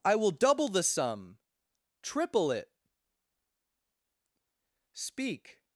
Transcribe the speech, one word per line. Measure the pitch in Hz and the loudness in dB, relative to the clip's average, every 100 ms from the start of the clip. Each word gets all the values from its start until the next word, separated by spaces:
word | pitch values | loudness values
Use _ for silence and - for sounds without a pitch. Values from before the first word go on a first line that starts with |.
I | 190 | 2
will | 220 214 | 2 2
double | 151 254 285 285 | 4 2 4 2
the | 190 | 0
sum! | 170 - 127 107 92 98 _ _ _ _ _ _ | 0 0 -2 -4 -12 -20 _ _ _ _ _ _
triple | - 285 349 226 156 | -8 -4 0 0 0
it! | 113 - _ _ _ _ _ _ _ _ _ _ _ _ _ _ _ _ _ _ _ _ _ _ | -2 -6 _ _ _ _ _ _ _ _ _ _ _ _ _ _ _ _ _ _ _ _ _ _
Speak | - - - 262 139 - - _ | -12 -12 -8 -8 -8 -14 -20 _